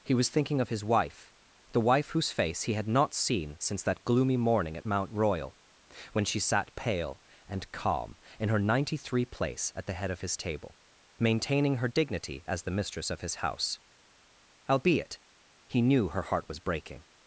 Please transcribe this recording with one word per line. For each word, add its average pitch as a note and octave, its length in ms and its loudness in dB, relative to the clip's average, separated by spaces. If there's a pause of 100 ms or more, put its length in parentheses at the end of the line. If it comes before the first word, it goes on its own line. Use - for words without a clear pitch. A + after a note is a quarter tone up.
He C3+ 100 0
was B2 160 4
thinking D3 300 0
of A#2+ 100 0
his G#2+ 140 -4
wife, G#2 500 0 (400)
the A#2+ 80 4
wife B2+ 280 4
whose - 220 0
face E2 320 -2
he A#2 100 0
had G#2 140 -2
not B2 260 2
seen D#2 460 -2
since - 240 -4
that F#2+ 200 -2
gloomy B2+ 340 2
morning A2 380 2
at D#2+ 120 -8
Mount G2+ 260 0
Royal, G2 460 0 (560)
when G#2+ 120 2
she - 140 -2
sat - 360 0
pale E2+ 460 -4 (280)
and F#2+ 240 -6
calm B1+ 440 -2 (220)
in G#2+ 100 0
her A2 100 2
ninety A#2+ 360 2
three B2 300 -2
place - 500 -4
at - 120 -8
the F#2 80 -4
head F#2 160 -4
of F2+ 100 -4
his - 160 -4
table, - 400 -8 (420)
maintaining C3+ 580 2
her B2 120 -2
dignity G#2 560 -2
as F2+ 160 -4
the F2 100 -4
mistress F#2 380 -4
of E2+ 120 -6
his E2+ 140 -6
house - 440 -4 (920)
albeit C3+ 480 0 (480)
he B2 160 2
knew B2 280 4
her F#2 140 -2
heart F2 260 -2
was D2+ 100 -8
breaking. D2+ 460 -6 (220)